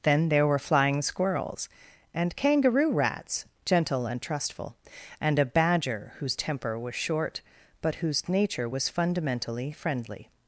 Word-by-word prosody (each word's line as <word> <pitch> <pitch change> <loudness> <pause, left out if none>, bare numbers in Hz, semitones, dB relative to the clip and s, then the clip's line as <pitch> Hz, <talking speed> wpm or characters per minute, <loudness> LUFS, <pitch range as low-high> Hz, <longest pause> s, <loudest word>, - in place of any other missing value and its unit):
Then 155 +2 +4
there 150 -1 +5
were 145 -1 +3
flying 140 -2 +3
squirrels, 185 +6 -2 0.4
and 170 +1 -1
kangaroo 285 +1 +4
rats, - - -1 0.2
gentle 150 -9 +2
and 120 +1 -5
trustful, 150 -3 -5 0.4
and 155 -1 +1
a 145 - +5
badger 155 -6 +1
whose 130 -3 -2
temper 120 -8 -3
was 120 +1 -7
short 160 -1 -2 0.4
but 160 -1 -1
whose 160 -1 -1
nature 190 - +1
was 130 +2 -1
fundamentally 140 -7 -2
friendly. 145 -6 -6
150 Hz, 135 wpm, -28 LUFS, 130-170 Hz, 0.4 s, there